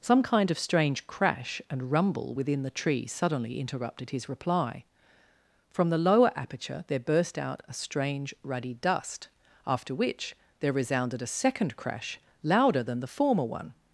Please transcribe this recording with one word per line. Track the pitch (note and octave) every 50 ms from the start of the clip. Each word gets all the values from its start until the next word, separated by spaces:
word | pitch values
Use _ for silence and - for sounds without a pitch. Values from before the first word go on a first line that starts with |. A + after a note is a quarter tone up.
| -
Some | - A#3+ C4 B3
kind | - A#3+ G#3+ G3+ F3
of | D#3+
strange | - - - - E3 D#3 C#3+ C3+ - -
crash | - - - G3 F3 - B2+ B2 - - - - _
and | C#3+ C3 B2+ B2+
rumble | C#3+ D#3 F#3+ G3+ D3+ A#2 A#2 B2
within | A#2+ C3+ C3+ C#3+ C#3+ C#3
the | C3+ C3
tree | _ - - E3 C#3+ A#2+ -
suddenly | - - - F3 F3 D#3 C3 A2+ A2 B2+ B2+
interrupted | C3+ B2 - B2 A#2+ A#2 - - B2 -
his | - B2+ - -
reply. | C3+ - - E3+ F3+ F3+ C#3+ A#2 - - - _ _ _ _ _ _ _ _ _ _ _ _ _ _ _ _ _
From | - - F3 E3+
the | E3 D#3+
lower | E3+ F#3 G3+ A3+ B3 A3 -
aperture | - C3 - - - - - C3 C#3+ F3 -
there | C#3+ C3
burst | A#2+ - D3+ E3+ F3 - - C#3+
out | C#3 C3 C3 - - -
a | B2+
strange | - - - - D3 C3+ C#3+ C#3+ C#3 C#3 C3+ - _
ruddy | - C#3 C3 B2 A#2+ B2+ A#2+
dust, | A#2+ - F3+ F#3 D3+ - - - - - - _ _ _ _ _ _ _
after | - C3 B2 - - C3
which | D3+ A#3+ B3+ - - - - - _ _ _ _ _
there | - C#3+
resounded | C3 C#3 C3 - C#3 B2+ B2+ B2 B2 A#2+
a | B2
second | A#2 - - - C4 B3+ - G#3+ D3+ -
crash, | - - - - A2+ - - - - _ _ _ _
louder | - D3+ F3+ A3+ B3+ B3 E3+ C3
than | A#2 A#2 A#2+ B2
the | C3 B2 -
former | - C#4+ C#4+ B3 F3+ B2+
one. | A2+ - - D#2+ - - _ _ _